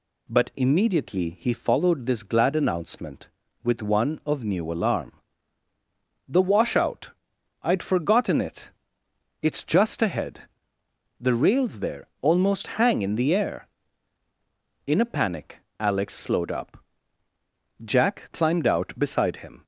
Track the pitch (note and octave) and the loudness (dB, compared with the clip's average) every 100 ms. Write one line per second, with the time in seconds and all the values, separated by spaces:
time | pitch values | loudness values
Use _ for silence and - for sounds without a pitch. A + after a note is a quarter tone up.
0 | _ _ - A#2 A#2+ - B2+ D#3 A3 F3+ | _ _ -2 0 0 0 2 2 2 0
1 | - F#2+ E2+ F2 B2 A#2 - C3 F3+ D#3 | -2 -4 -4 -2 -4 -2 0 2 2 0
2 | A#2+ A#2+ - A2+ B2+ D3+ C3+ E2+ D#2+ - | -2 -4 0 2 2 2 0 -2 -6 -10
3 | D#2+ C2+ - _ _ _ A#2+ A#2 G#2+ G#2 | -10 -12 -20 _ _ _ -2 -2 0 2
4 | B2+ D#3 - D3 A2 F#2 D#2+ E2 A2 G#2 | 2 -4 -4 -2 -2 -2 -2 -2 0 0
5 | A#1+ _ _ _ _ _ _ _ _ _ | -4 _ _ _ _ _ _ _ _ _
6 | _ _ - D#3 F#3+ G#3 A3+ - F#2 - | _ _ 0 0 4 2 4 2 0 -4
7 | - _ _ _ _ _ - F3+ - F#3 | -16 _ _ _ _ _ -2 -2 0 0
8 | E3 A3+ A#3+ D3 F2 - - _ _ _ | 4 2 4 0 0 -8 -20 _ _ _
9 | _ _ _ _ D#3 - - F3+ G#3+ - | _ _ _ _ -2 -2 2 2 2 0
10 | G#3 B2+ D2+ - - _ _ _ _ _ | -2 -2 -6 -10 -20 _ _ _ _ _
11 | _ _ B2+ A#2+ D#3+ B3+ B3 A2+ F#2 C#2+ | _ _ 0 2 2 2 -2 -4 -6 -6
12 | - _ C#3+ F3 F#3+ G3 - - B3 B2+ | -14 _ 2 2 2 0 -4 0 0 2
13 | G2 G#2+ C3 F#3+ D3+ C2+ - _ _ _ | -2 0 0 0 -2 -6 -16 _ _ _
14 | _ _ _ _ _ _ _ _ - E3 | _ _ _ _ _ _ _ _ -2 0
15 | A#3 D3+ G#2 E2 - - _ _ G#2+ G2 | 0 0 -2 -2 -10 -20 _ _ 0 0
16 | G2+ - - G2 E2+ D#2 - - _ _ | -4 -6 -2 -2 0 -6 -8 -18 _ _
17 | _ _ _ _ _ _ _ _ A2 B2+ | _ _ _ _ _ _ _ _ 0 2
18 | D#3+ - - - D#3+ E3+ C3 E2+ F#2 - | 2 -2 -18 -2 0 2 2 0 -2 -4
19 | C#3+ - G2+ - D2 A#1+ | -2 0 0 -2 -16 -18